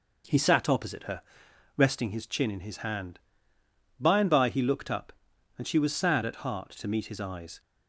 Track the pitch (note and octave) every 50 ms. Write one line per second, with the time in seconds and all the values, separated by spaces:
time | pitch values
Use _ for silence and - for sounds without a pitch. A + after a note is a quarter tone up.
0 | _ _ _ _ _ - - C#3 - - E3 B2+ - - C3+ - - F#2 - -
1 | - - F#2+ F2+ _ _ - - - - _ _ _ _ _ - C#3 C3 - -
2 | B2 G2+ G2+ A2+ - _ - - C#3 A2 G2+ F#2+ E2+ G#2+ F#2+ - - A2 G#2+ G2+
3 | F#2+ F2+ F2 - _ _ _ _ _ _ _ _ _ _ _ _ _ _ _ _
4 | B2 D#3+ F#3+ G#3 G#3 F3+ D#3 C#3 B2+ A#2+ F#2+ C3+ B2 B2 C#3 - - - A#2 G2+
5 | - - - _ _ _ _ _ _ _ _ - B2 - - D#3 D3 D3 - -
6 | - F3+ D#3 B2 G#2+ A#2 - - - C3+ A2 F#2 - - - - - G#2 G#2+ A2
7 | G2+ - G#2 F#2+ G#2 F#2+ F#2 F2 E2+ E2 - - _ _ _ _ _